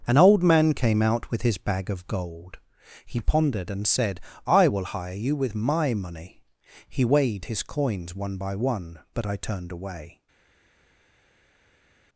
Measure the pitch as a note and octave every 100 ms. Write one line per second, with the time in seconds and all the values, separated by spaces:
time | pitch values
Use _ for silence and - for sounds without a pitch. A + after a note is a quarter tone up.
0 | - C3 F#3 G#3 F3 D#3+ D#3 D3 A#2+ G#2+
1 | A2 A#2 - A2+ A#2+ G2+ - F#2+ F#2+ F#2
2 | - G2 F2 E2 F2 - _ _ - -
3 | - A#2+ - D#3 D#3 G#2+ F2+ G2 G#2 -
4 | A2 F#2+ - - - F#3 E3 G2 F2+ G2
5 | F2+ F#2+ B2 D3 C3 G#2 A#2 D#3+ D3+ G#2+
6 | F2+ E2+ E2+ - _ _ _ - _ -
7 | A#2+ D3 C3+ G2+ - A2 - - C#3 G2
8 | E2+ F2+ G2 F#2+ G2 G2 C3 A2 E2+ E2+
9 | _ - G#2 G2+ - G2 F2 F2 F#2+ F2
10 | D#2 - _ _ _ _ _ _ _ _
11 | _ _ _ _ _ _ _ _ _ _
12 | _